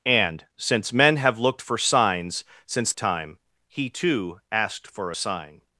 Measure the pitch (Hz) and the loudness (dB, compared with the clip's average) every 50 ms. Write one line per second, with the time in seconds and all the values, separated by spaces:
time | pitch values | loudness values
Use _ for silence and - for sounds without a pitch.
0 | _ 123 123 113 98 85 80 78 - _ _ - - - 127 110 104 - 120 123 | _ 4 4 4 2 0 -2 -8 -14 _ _ -10 -2 0 0 0 0 0 4 6
1 | 143 151 156 147 135 131 113 110 120 131 127 - - - 120 110 - - 147 127 | 6 6 6 4 2 0 0 2 0 0 0 -2 -6 -6 -4 -2 0 2 4 4
2 | 113 101 92 90 87 87 85 - - _ - - _ - - 127 117 - - - | 4 4 2 -2 -4 -8 -8 -10 -12 _ -20 -20 _ -6 -4 -4 -2 -2 -4 -2
3 | 113 101 90 82 80 78 - _ _ _ _ _ _ _ - 147 139 123 - - | -2 -2 -2 -2 -6 -10 -14 _ _ _ _ _ _ _ -8 -8 -8 -6 -6 -2
4 | - 175 147 110 92 87 85 95 _ _ 110 110 107 98 - - - - _ - | 0 0 0 0 -2 -6 -8 -12 _ _ -2 -2 -2 -2 -6 -12 -16 -16 _ -8
5 | 98 87 82 - - 107 95 85 78 76 76 76 _ _ _ | -8 -6 -6 -6 -4 -4 -4 -6 -8 -12 -20 -20 _ _ _